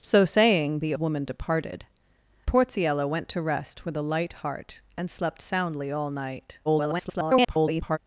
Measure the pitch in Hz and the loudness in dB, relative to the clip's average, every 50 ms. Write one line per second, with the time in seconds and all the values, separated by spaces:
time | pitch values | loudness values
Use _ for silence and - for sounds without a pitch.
0 | - - - 202 196 170 - 214 220 233 208 170 151 143 151 151 156 156 151 151 | 0 6 6 6 6 6 4 4 6 6 4 2 2 0 -2 -2 -2 -2 -2 0
1 | 160 160 156 143 143 135 143 - - - 160 160 151 - - - - _ _ _ | 0 -2 0 -2 -4 -6 -8 -10 -4 -2 -2 -2 -2 -6 -12 -12 -16 _ _ _
2 | _ _ _ _ _ _ _ _ _ - - 254 254 247 - 202 175 156 147 143 | _ _ _ _ _ _ _ _ _ 2 4 4 4 4 0 0 0 0 2 0
3 | 143 143 156 165 - - - 175 160 156 147 143 143 - - - - 175 147 151 | 0 0 -2 -4 -4 -4 -6 -4 -2 -2 -2 -2 -4 -8 -14 -10 -10 -6 -4 -4
4 | 147 151 156 160 175 165 - - - 147 135 - - - - - _ _ _ - | -4 -2 -2 -2 -2 -4 -6 -8 -6 -6 -6 -6 -12 -14 -18 -20 _ _ _ -8
5 | 180 170 - - 180 160 - - - - 196 185 180 170 156 143 143 139 143 151 | -6 -6 -4 -2 -2 -4 -4 -6 -6 -4 -2 -2 -2 -2 -4 -4 -4 -4 -4 -4
6 | 147 143 143 143 135 131 131 127 _ - - - _ 156 156 151 147 151 160 175 | -4 -4 -4 -6 -6 -6 -8 -10 _ -18 -20 -6 _ 2 2 2 2 0 -2 -4
7 | - - - 185 156 160 170 170 - - - 160 160 156 160 160 - - 160 156 | -4 -4 -4 -4 0 2 4 4 4 4 4 2 2 2 0 -2 -2 -2 -4 -4
8 | _ | _